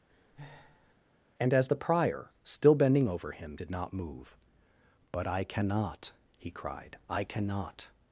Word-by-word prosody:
And 125 +2 +2
as 130 -1 +7
the 145 - +2
prior, 165 +1 0
still 150 +1 +7
bending 140 -2 +5
over 85 -5 -5
him, 75 -1 -13
did 75 - -11
not 90 0 -6
move." 80 -9 -10 0.7
But 90 +1 -4
I 95 +1 -2
cannot," 105 0 -3 0.2
he - - -12
cried;" - - -11
I - - -2
cannot." 100 -5 -6
100 Hz, 135 wpm, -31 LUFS, 90-135 Hz, 0.7 s, as